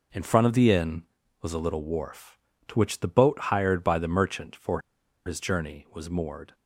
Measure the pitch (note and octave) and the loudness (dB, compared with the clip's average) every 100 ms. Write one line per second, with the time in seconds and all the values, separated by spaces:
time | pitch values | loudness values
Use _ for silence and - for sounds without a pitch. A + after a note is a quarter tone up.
0 | _ F#2+ - A2+ A#2 A#2 A#2+ F#2 E2 D#2+ | _ -12 2 4 4 4 4 4 0 -6
1 | - _ _ _ E2 E2 E2 D#2+ D2+ E2 | -12 _ _ _ -8 -4 -4 -4 -4 -6
2 | C#2+ - - _ _ _ - A#2 G2+ - | -6 -14 -20 _ _ _ -6 0 0 -2
3 | F#2+ - C#3 - - G2+ F#2+ F#2 E2+ E2+ | 2 4 4 2 -2 0 2 2 0 0
4 | E2 F2+ F#2+ - D#2+ - - D#2+ - _ | 0 0 0 -2 -14 -12 -6 -6 -8 _
5 | _ _ - D#2 - F2+ D2+ D2 _ E2 | _ _ -12 -10 -4 -4 -4 -14 _ -14
6 | D#2+ F2 D#2+ C#2+ - _ | -8 -6 -6 -10 -18 _